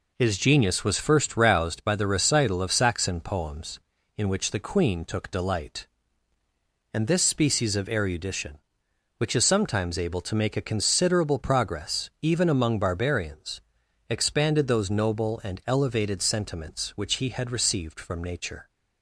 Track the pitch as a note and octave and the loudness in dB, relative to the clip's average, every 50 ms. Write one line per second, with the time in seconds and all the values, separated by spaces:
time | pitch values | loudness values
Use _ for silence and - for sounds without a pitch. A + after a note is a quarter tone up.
0 | _ _ _ _ C3 A2+ G2+ F#2 - C3 D3 D3 A2+ F#2 F2 - - G#2+ F#2+ - | _ _ _ _ 2 2 2 2 4 4 6 6 6 4 0 0 0 0 -2 0
1 | - - D#3 D3+ - - - A2+ A#2 A2+ G2 E2 E2 E2 - - _ G#2+ G#2+ G2+ | 2 2 4 4 2 0 2 4 6 6 6 6 2 -2 -6 -4 _ -2 0 0
2 | G#2 G2 G2+ F#2 - - D3+ D3+ C#3 G#2+ F#2 F2+ F#2 F#2 - - B2+ A#2+ A2 - | 0 0 0 2 2 2 4 4 2 2 0 -2 -2 -2 0 2 2 2 2 0
3 | - - F2+ E2+ - - G#2 F#2 D#2+ D2 C#2+ D2+ D#2+ - - - _ _ _ _ | -4 -2 -2 -4 -4 -4 -4 -4 -4 -6 -8 -10 -12 -12 -14 -16 _ _ _ _
4 | _ _ _ - G#2+ G2 F#2+ F#2+ - - - G#2+ - - - G3+ F3+ A#2+ F2+ E2 | _ _ _ -4 -2 0 0 -2 -2 -4 -4 -6 -6 0 2 2 2 4 2 -2
5 | E2 - - F#2 - - - F2+ F2+ F#2+ F#2 E2+ D2 - _ - - _ _ _ | -4 -6 -6 -8 -6 -4 -4 -4 -2 0 -2 -2 -4 -8 _ -14 -16 _ _ _
6 | _ _ _ _ _ _ _ _ _ _ _ _ _ _ _ _ _ _ - G#2+ | _ _ _ _ _ _ _ _ _ _ _ _ _ _ _ _ _ _ -4 -2
7 | A2 A2 E3+ F#3 - - - - D#3 C#3 - - B2 G#2+ G2 G2+ G2 G#2+ A2+ G#2+ | 0 2 2 2 2 0 2 2 2 2 2 0 0 0 0 -2 -2 0 -2 0
8 | G#2 F#2+ F2+ E2 F2 F#2+ F2+ - - - D2 - _ _ _ _ _ _ _ _ | 0 0 -2 -2 -4 -6 -6 -6 -8 -10 -12 -16 _ _ _ _ _ _ _ _
9 | _ _ _ _ A#2+ - - C3 - - F#3 G3+ G#3+ - - G2+ F2+ F2 E2 F2 | _ _ _ _ -4 0 0 2 4 4 4 4 2 0 0 -2 -2 -2 -2 -2
10 | F2 F2 F2+ F2+ - - A2 G#2+ G#2+ G#2 - A2 - - A2 G#2 - - - - | -4 -2 -4 -4 -4 -2 0 0 0 0 -2 -4 -4 -2 -2 0 0 0 2 2
11 | F3+ F3+ F3+ F3 E3+ D3 C#3+ C3 - - C#3 B2+ A#2 F2 E2+ D#2+ D#2+ - - - | 2 4 2 2 2 2 -2 -2 0 2 2 2 2 0 -4 -8 -6 -6 -6 -6
12 | - - _ _ - D#3+ E3 D#3+ F#3 E3+ D3 B2+ B2 A#2 A#2 G2+ G2 F#2 F2+ F2 | -6 -10 _ _ -2 0 2 2 2 2 4 2 2 2 2 2 0 0 0 0
13 | A#2 C#3+ D3 A2 E2+ D#2 D2 _ _ - - - _ _ _ _ _ _ _ _ | 0 0 0 -2 -2 -6 -12 _ _ -14 -14 -14 _ _ _ _ _ _ _ _
14 | _ _ A#2 - - - - D3 D3 D#3 D3+ D3+ C#3+ B2 B2 A2+ G2+ F#2 G#2 G#2 | _ _ -4 -2 -2 0 0 0 2 4 2 2 4 4 2 2 2 0 0 2
15 | G#2+ A2 A2 G#2+ A2+ A2 A2+ - - G#2 F2+ - _ - B2+ C#3 C#3+ B2+ A2+ A2+ | 2 0 0 0 -2 -4 -4 -6 -6 -8 -8 -6 _ 0 2 2 2 2 2 0
16 | G#2 G2+ G2+ F2+ - - - A2 G#2 - - E2+ - - - - - - - - | 0 0 -2 -2 -2 -2 -2 -2 -4 -6 -8 -10 -10 -10 -8 -8 -8 -8 -6 -6
17 | G#2 - - - C3+ B2+ - - B2+ A#2+ B2 A2+ - - - G2 E2 D#2+ - - | -2 -2 -2 -2 -2 -4 -4 -4 -6 -4 -2 0 0 0 0 -2 -6 -8 -12 -16
18 | - - F2+ E2+ E2+ F2 F2+ - - - E2+ D#2+ - _ _ _ _ _ _ _ | -10 -8 -8 -6 -6 -6 -6 -6 -8 -10 -10 -12 -18 _ _ _ _ _ _ _